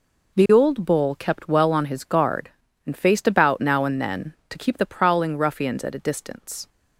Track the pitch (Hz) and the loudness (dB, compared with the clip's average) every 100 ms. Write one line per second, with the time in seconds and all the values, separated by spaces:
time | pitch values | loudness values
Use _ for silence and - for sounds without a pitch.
0 | _ _ _ - 196 214 294 269 175 160 | _ _ _ 2 6 6 6 0 0 0
1 | 139 143 - 156 - 156 160 156 147 131 | 0 -4 -6 -6 0 2 2 0 -2 -8
2 | - 165 139 - - _ _ _ - - | -2 0 0 -4 -10 _ _ _ -12 -2
3 | 185 208 - 190 151 135 143 139 139 135 | 0 2 2 2 2 2 0 0 0 -4
4 | 117 95 156 _ _ - - - - - | -6 -6 -10 _ _ -6 -6 -4 -8 0
5 | 180 175 160 147 151 - 135 120 - 135 | 0 2 -2 -2 -4 -2 -6 -4 -8 -6
6 | 151 147 - - - - - _ _ | -6 -6 -12 -18 -16 -16 -16 _ _